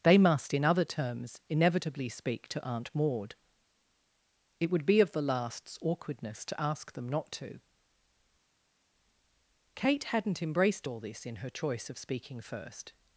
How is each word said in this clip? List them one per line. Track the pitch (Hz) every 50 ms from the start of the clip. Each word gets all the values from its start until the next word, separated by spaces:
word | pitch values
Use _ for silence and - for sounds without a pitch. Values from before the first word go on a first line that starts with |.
| -
They | 165 180
must | 202 196 175 156 131 - - -
in | 139 147
other | 151 170 185 170
terms | - - - 139 123 120 120 123 123 - - _ _
inevitably | 156 151 165 175 165 165 - 156 131 143 131 117
speak | - - _ 135 117 - - -
to | - - -
Aunt | 127 120 117 117 - -
Maud | 151 151 151 127 113 101 107 - _ _ _ _ _ _ _ _ _ _ _ _ _ _ _ _ _ _ _ _ _ _ _ _ _
it | 165 170
would | 180 165 143
be | 160 202 214
of | 202 -
the | - 156 147
lasts | 139 131 123 120 117 - - _ - - -
awkwardness | - 165 170 - - - 143 - - 107 107 - -
to | - - -
ask | 151 147 151 - - - _
them | - 123 120
not | 127 - - _
to: | - - 143 - - - _ _ _ _ _ _ _ _ _ _ _ _ _ _ _ _ _ _ _ _ _ _ _ _ _ _ _ _ _ _ _ _ _ _ _ _ _ _ _ _ _ _ _
Kate | - - 269 285 277 -
hadn't | - - 226 208 214 175 -
embraced | 170 160 151 170 185 214 196 - -
all | 139 120 113
this | 107 104 - - -
in | 123 113
her | 95 135 127
choice | _ - - 147 123 113 - -
of | 131 -
speaking | - - 135 120 - - 131 117
first. | - - 127 107 82 117 - - - - _ _ _ _ _